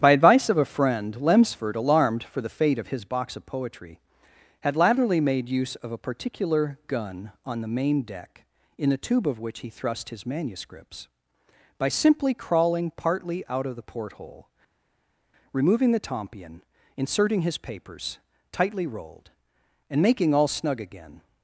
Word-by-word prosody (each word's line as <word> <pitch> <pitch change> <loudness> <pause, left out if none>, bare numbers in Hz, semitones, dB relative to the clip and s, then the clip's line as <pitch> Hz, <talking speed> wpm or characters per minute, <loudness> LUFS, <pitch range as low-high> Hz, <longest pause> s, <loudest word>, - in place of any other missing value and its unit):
By 140 -1 +10
advice 170 - +8
of 220 - +3
a 145 - +5
friend, 115 -8 -1
Lemsford, 145 - +4
alarmed 120 -2 +3
for 135 - -7
the 115 - -6
fate 145 -2 +1
of 105 - -7
his 115 -1 -6
box 125 +2 -4
of - - -13
poetry, 120 -11 -9 0.6
had 145 0 -1
latterly 185 +1 +4
made 135 -4 0
use 130 0 -2
of 120 - -11
a 115 - -6
particular 150 - -3
gun 105 -5 -6
on 120 -3 -5
the 110 - -7
main 140 +5 0
deck, 100 -7 -14 0.3
in 140 - +2
the 135 - +2
tube 245 - 0
of 135 -5 -1
which 115 0 -8
he 120 - -10
thrust 115 +1 -6
his 115 -5 -12
manuscripts, 130 - -8 0.7
by 135 - 0
simply 285 - +4
crawling 170 -4 +1
partly 175 +2 -3
out 130 +1 -3
of 130 - -7
the 120 - -13
porthole, 110 -4 -12 1.0
removing 205 - +3
the 230 - +3
tompion, 95 - -9 0.3
inserting 205 +9 +1
his 170 -1 -2
papers, 115 -8 -10 0.3
tightly 185 0 -1
rolled, 105 - -12 0.6
and 140 - +1
making 180 - +4
all 150 +1 +6
snug 140 -3 -2
again. 90 -7 -15
135 Hz, 160 wpm, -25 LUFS, 115-170 Hz, 1.0 s, By